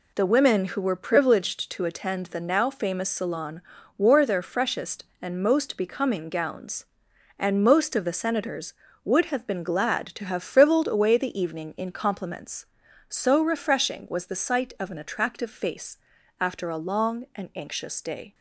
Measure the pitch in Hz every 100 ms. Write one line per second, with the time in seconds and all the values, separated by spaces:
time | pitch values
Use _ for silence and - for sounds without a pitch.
0 | _ - 190 240 277 208 185 - 190 185
1 | - 233 262 214 - - - - 175 -
2 | 190 190 180 170 170 185 247 - 196 185
3 | 185 - 180 165 151 160 - - - -
4 | 202 285 262 185 180 240 262 - - -
5 | - _ 185 180 202 285 - - 180 -
6 | 269 190 160 175 160 - - - - _
7 | _ _ _ - 202 196 208 311 302 214
8 | 170 170 226 226 208 151 160 _ _ _
9 | 175 277 311 254 - 180 175 175 233 180
10 | - - 190 180 - 262 294 320 311 208
11 | 214 226 254 196 175 160 156 - 185 -
12 | 208 190 170 - - - - _ _ -
13 | _ - 254 294 320 320 - 269 - -
14 | - 175 - 180 - 247 254 - 190 156
15 | 151 - 226 - 226 - 185 175 - -
16 | _ _ _ _ 180 - 175 160 170 202
17 | 226 233 247 - 185 - 147 - - -
18 | - 151 202 _